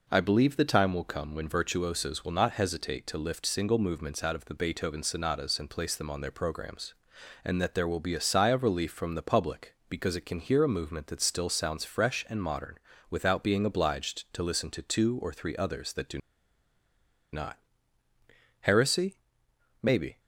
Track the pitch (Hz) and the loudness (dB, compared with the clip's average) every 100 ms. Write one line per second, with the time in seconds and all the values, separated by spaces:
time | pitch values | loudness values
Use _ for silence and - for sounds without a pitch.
0 | _ 92 90 107 139 139 147 107 95 90 | _ 2 6 6 6 4 4 4 4 0
1 | 82 76 73 76 80 87 82 90 87 85 | -4 -6 -6 -6 -2 -2 0 0 0 -2
2 | 71 - 85 85 117 - 95 82 - 73 | -4 -4 -4 0 0 2 -2 -2 -6 -6
3 | - 80 78 78 - - 101 113 98 80 | -6 -4 -4 -4 -2 -2 2 2 2 0
4 | 78 73 80 80 - 82 85 82 85 76 | -4 -4 -4 -4 -8 -4 -2 -2 -4 -2
5 | 73 - 82 71 67 - 76 - 82 - | -4 -2 -2 -2 -2 -4 -4 -4 -4 -4
6 | 78 71 69 - 85 76 - - - _ | -4 -4 -6 -2 -2 -2 -10 -10 -14 _
7 | _ - - - - 92 87 - 85 85 | _ -20 -20 -10 -2 0 2 2 0 0
8 | 85 82 - 95 107 131 123 87 80 - | -2 0 2 6 6 4 2 2 -2 -4
9 | 85 80 - 113 82 - - _ _ 87 | -4 -4 2 2 2 -8 -16 _ _ -4
10 | 95 87 - 85 - 135 151 92 78 80 | -2 -4 -6 -8 0 2 4 0 -2 -8
11 | 76 85 - - 87 - 82 78 - - | -8 -2 -2 0 -2 0 -2 -4 -6 0
12 | 113 - - 110 85 69 - - _ - | 0 0 -4 -4 -2 -4 -6 -14 _ -20
13 | _ 85 95 92 104 101 104 92 80 69 | _ 0 2 2 2 2 2 2 2 2
14 | - - - - 87 80 78 - - - | -6 -8 -10 -4 -2 -2 -4 -10 -4 2
15 | 110 123 - - 85 - 95 73 - - | 2 2 -6 -4 -6 -2 -4 -4 -6 -8
16 | 67 71 _ _ _ _ _ _ _ _ | -6 -8 _ _ _ _ _ _ _ _
17 | _ _ _ 76 - - _ _ _ _ | _ _ _ -8 -8 -10 _ _ _ _
18 | _ _ _ _ _ _ - 104 135 - | _ _ _ _ _ _ 4 6 6 2
19 | 190 _ _ _ _ _ _ _ 120 120 | -2 _ _ _ _ _ _ _ 2 2
20 | 69 - | 0 -10